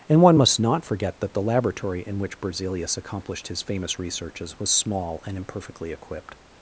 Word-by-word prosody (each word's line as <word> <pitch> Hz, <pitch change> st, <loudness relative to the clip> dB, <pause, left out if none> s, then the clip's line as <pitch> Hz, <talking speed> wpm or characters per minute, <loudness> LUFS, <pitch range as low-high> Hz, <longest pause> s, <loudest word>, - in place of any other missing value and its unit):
And 155 Hz, +2 st, +8 dB
one 175 Hz, -3 st, +10 dB
must 115 Hz, -6 st, +7 dB
not 115 Hz, +1 st, +2 dB
forget -, -, -5 dB
that -, -, -5 dB
the 100 Hz, -, -1 dB
laboratory 100 Hz, -5 st, -1 dB
in 100 Hz, -1 st, -7 dB
which 95 Hz, -1 st, -6 dB
Berzelius 95 Hz, -2 st, -4 dB
accomplished -, -, -9 dB
his 90 Hz, +1 st, -5 dB
famous 95 Hz, -1 st, -5 dB
researches 85 Hz, -2 st, -8 dB
was -, -, -2 dB
small 90 Hz, -6 st, +2 dB
and 100 Hz, -2 st, -8 dB
imperfectly 85 Hz, -3 st, -11 dB
equipped. -, -, -13 dB
95 Hz, 180 wpm, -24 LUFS, 90-110 Hz, -, one